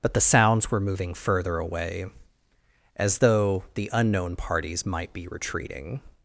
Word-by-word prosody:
But -, -, -1 dB
the -, -, +2 dB
sounds 110 Hz, +1 st, +6 dB
were 115 Hz, -, +1 dB
moving 95 Hz, -3 st, -4 dB
further 90 Hz, -1 st, -1 dB
away, 85 Hz, +1 st, -5 dB, 0.9 s
as 100 Hz, 0 st, +1 dB
though 105 Hz, -6 st, +3 dB
the 105 Hz, 0 st, -5 dB
unknown 100 Hz, -7 st, 0 dB
parties 85 Hz, 0 st, -4 dB
might 90 Hz, -3 st, -6 dB
be 90 Hz, 0 st, -11 dB
retreating. -, -, -8 dB
95 Hz, 145 wpm, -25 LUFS, 85-105 Hz, 0.9 s, sounds